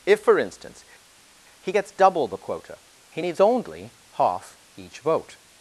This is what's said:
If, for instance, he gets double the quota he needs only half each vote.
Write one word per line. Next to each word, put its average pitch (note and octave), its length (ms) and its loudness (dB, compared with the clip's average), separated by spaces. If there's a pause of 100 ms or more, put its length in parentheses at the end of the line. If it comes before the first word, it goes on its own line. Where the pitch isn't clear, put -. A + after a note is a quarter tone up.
If, G3+ 140 4
for G#3 200 4
instance, - 440 -8 (760)
he F#3+ 120 -8
gets F#3+ 220 -2
double F3+ 360 2
the F#2+ 100 -8
quota - 400 -10 (320)
he D#3+ 140 -10
needs E3+ 200 -6
only A#2+ 540 0 (180)
half F#2+ 460 -2 (180)
each F2+ 240 -18
vote. D3 360 -4 (240)